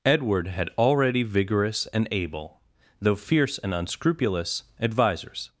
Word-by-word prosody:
Edward 115 - +3
had 90 -2 -4
already 130 0 +4
vigorous 105 0 0
and 110 0 -1
able, 85 -6 -5 0.4
though 105 0 +3
fierce 140 +6 +1
and 95 - -5
unscrupulous, 85 - -1 0.2
advisers. 110 - 0
105 Hz, 120 wpm, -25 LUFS, 90-125 Hz, 0.4 s, already